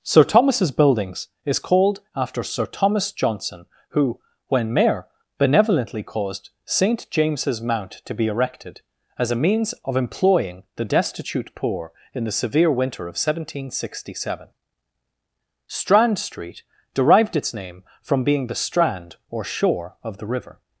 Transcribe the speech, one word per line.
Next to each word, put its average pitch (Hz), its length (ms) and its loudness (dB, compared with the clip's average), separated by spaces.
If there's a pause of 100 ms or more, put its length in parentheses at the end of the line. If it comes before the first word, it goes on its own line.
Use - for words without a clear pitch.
Sir - 200 8
Thomas's 226 480 4
Buildings 110 560 2 (180)
is 143 140 -2
called 190 400 2 (160)
after 131 260 -4
Sir - 240 -4
Thomas 202 460 0
Johnson, 98 560 -4 (220)
who, 135 300 0 (280)
when 117 260 0
Mayor, 143 320 2 (320)
benevolently 139 640 2
caused 98 480 -6 (160)
Saint 220 460 0
James's 151 500 -2
Mount 113 300 -4 (140)
to - 100 -6
be 110 100 0
erected 110 560 -4 (380)
as 120 100 0
a 120 60 0
means 202 380 0 (120)
of 127 100 -4
employing 127 680 0 (120)
the 120 100 -4
destitute 147 680 -2
poor 92 380 -4 (240)
in 123 80 -4
the 113 80 -2
severe 147 400 2
winter 127 360 -2
of 85 100 -10
seventeen 151 520 -4
sixty - 360 -8
seven. 92 420 -8 (1200)
Strand 220 500 4
street - 460 -10 (320)
derived 175 400 6
its - 180 -2
name 92 300 -12 (180)
from 135 220 0
being 139 240 0
the 110 80 -6
strand 98 640 -2 (120)
or 113 140 -6
shore 95 580 -2
of 104 160 -8
the - 80 -8
river. 120 360 -6 (200)